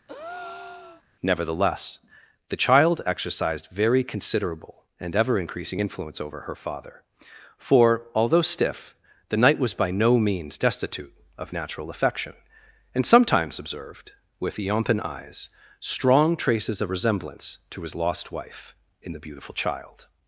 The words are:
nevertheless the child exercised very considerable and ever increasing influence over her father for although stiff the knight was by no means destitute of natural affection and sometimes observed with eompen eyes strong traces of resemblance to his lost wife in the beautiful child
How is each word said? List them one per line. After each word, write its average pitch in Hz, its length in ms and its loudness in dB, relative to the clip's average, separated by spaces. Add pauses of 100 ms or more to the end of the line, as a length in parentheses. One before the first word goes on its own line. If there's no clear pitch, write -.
(1200)
nevertheless 85 760 -2 (500)
the - 80 -4
child 151 480 4
exercised 82 680 -4
very 113 320 2
considerable 95 840 -4 (160)
and 87 140 -6
ever 117 240 2
increasing 90 420 -4
influence 92 420 -4
over 76 220 -8
her 80 120 -8
father - 500 -10 (520)
for 117 460 6 (120)
although 120 280 4
stiff - 520 -2 (360)
the 107 80 0
knight 135 200 6
was 123 140 0
by 92 180 0
no 113 280 4
means 95 400 -2
destitute - 560 -2 (240)
of - 160 -8
natural 78 360 -6
affection - 440 -2 (600)
and 127 120 0
sometimes 117 540 6
observed 73 520 -12 (300)
with 90 160 -4
eompen 107 480 0
eyes 73 420 -8 (320)
strong 147 560 4
traces 110 460 0
of 92 100 -2
resemblance 92 720 -2 (100)
to 85 140 -8
his 78 100 -6
lost 85 380 -2
wife - 420 -10 (300)
in 90 80 -8
the 76 80 -10
beautiful 76 340 -12
child - 540 -6 (200)